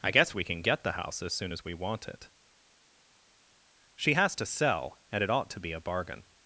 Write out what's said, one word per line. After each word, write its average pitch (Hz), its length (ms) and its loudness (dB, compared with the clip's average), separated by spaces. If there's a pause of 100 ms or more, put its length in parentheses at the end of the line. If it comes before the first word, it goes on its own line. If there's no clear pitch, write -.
I 95 80 2
guess 151 240 6
we 95 80 0
can 85 180 -4
get 113 220 0
the 87 100 0
house 85 280 -6
as 90 120 -4
soon 90 200 -4
as 85 140 -10
we 87 80 -6
want 92 340 -6
it. - 220 -14 (1700)
She 151 200 2
has 185 220 4
to 101 100 -2
sell; 85 540 0 (120)
and 101 120 2
it 98 80 2
ought - 180 0
to - 100 -10
be 82 120 -6
a 80 100 -6
bargain." 87 440 -6 (200)